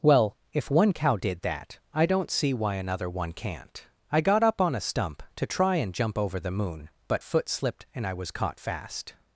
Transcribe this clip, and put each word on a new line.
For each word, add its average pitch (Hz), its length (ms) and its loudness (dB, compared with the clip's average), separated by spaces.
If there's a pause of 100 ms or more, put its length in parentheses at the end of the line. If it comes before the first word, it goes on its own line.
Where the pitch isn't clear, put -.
Well, 131 340 6 (160)
if - 200 -2
one 180 220 6
cow 135 240 2
did 92 260 -2
that, 80 360 -6 (140)
I 156 140 4
don't 185 240 0
see 139 240 0
why 107 220 0
another 92 340 -4
one 87 220 -4
can't. - 540 -10 (240)
I 156 100 2
got 196 220 4
up 226 180 2
on 175 140 4
a 107 60 -2
stump, 90 420 -4 (140)
to 135 100 -2
try 185 300 2
and 107 160 0
jump 110 240 -2
over 95 240 -2
the 90 100 -4
moon, 90 380 -4 (200)
but - 160 -2
foot - 260 -2
slipped - 460 -4
and 110 120 -4
I 95 60 -2
was 90 180 -6
caught - 280 -4
fast. - 560 -8 (200)